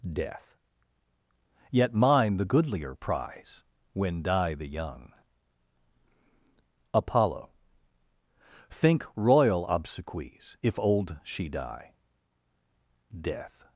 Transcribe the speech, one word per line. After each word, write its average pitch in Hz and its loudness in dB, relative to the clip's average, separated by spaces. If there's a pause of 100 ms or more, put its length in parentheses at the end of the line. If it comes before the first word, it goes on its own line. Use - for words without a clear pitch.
Death. 78 -8 (1120)
Yet 123 2
mine 117 4
the 98 0
goodlier 98 0
prize - -6 (300)
when 87 -2
die 90 0
the 73 -10
young. 71 -10 (1800)
Apollo. 110 0 (1200)
Think 160 2 (120)
royal 113 4
obsequies - -6
if 113 0
old 101 0
she 85 -8
die! 60 -10 (1300)
Death. - -8 (120)